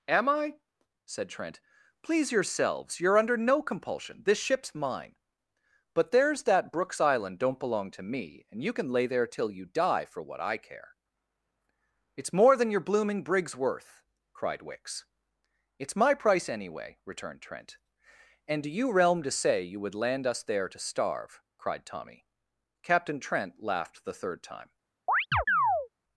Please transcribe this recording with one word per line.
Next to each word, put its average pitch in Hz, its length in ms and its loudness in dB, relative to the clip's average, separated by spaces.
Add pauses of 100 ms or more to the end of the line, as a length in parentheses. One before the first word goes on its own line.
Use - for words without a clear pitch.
"Am 190 200 4
I?" 294 300 0 (480)
said 98 240 -8
Trent. 82 320 -12 (400)
"Please 311 300 0
yourselves. 113 680 0
You're 185 180 6
under 226 200 4
no 254 240 2
compulsion. - 640 -8
This 208 160 4
ship's - 360 -4
mine, 120 400 -6 (760)
but 165 180 2
there's 277 320 4
that 180 280 4
Brooks - 280 -4
Island 117 380 2
don't 127 220 0
belong 107 320 -2
to - 120 -14
me, 95 460 -8
and 107 140 -10
you 220 100 -2
can 175 160 -4
lay 123 160 2
there 123 220 0
till 113 240 -4
you 92 140 -12
die 131 400 0
for - 180 -12
what 69 180 -10
I 104 160 -4
care." - 380 -18 (1200)
"It's - 160 -8
more 233 220 8
than 226 160 0
your 202 80 0
blooming 202 440 0
brig's 165 320 -2
worth!" 123 480 -4 (300)
cried 78 300 -4
Wicks. - 420 -12 (720)
"It's - 180 -8
my 262 200 6
price 196 340 2
anyway," 90 560 -8
returned 82 380 -10
Trent. - 340 -16 (680)
"And 151 160 -2
do 147 80 -6
you 240 200 -2
realm 175 300 6
to 135 100 -4
say 120 300 2
you 92 180 -8
would 101 160 -4
land 123 300 -2
us 120 160 -2
there 101 260 -2
to - 120 -12
starve?" 76 640 -4 (160)
cried 80 280 -6
Tommy. 60 400 -14 (560)
Captain 170 380 0
Trent 117 420 -4
laughed 92 420 -4
the 95 120 -8
third 87 260 -6
time. - 300 -16 (1500)